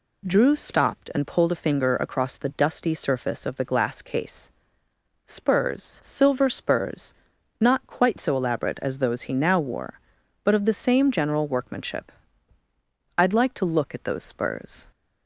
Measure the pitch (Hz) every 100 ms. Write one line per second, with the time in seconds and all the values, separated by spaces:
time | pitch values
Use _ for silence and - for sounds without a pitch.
0 | _ _ 190 190 262 294 - 160 131 -
1 | - - 143 - 170 170 156 143 131 123
2 | 131 - 131 - 135 - 151 - 170 160
3 | - 127 - - 135 131 127 123 110 -
4 | - 127 - - - _ _ _ _ _
5 | _ _ _ - - 180 123 - - -
6 | - - 277 262 269 - - 127 98 -
7 | - _ _ _ _ _ 233 262 _ -
8 | 247 - - 135 127 117 95 - 135 135
9 | 127 120 - 131 160 190 139 76 65 -
10 | _ _ _ _ - 208 208 214 - 254
11 | 277 180 151 151 151 127 - 101 - -
12 | - _ _ _ _ _ _ _ _ _
13 | _ - 185 220 254 - 180 156 143 -
14 | - 78 - - 85 55 - - - _
15 | _ _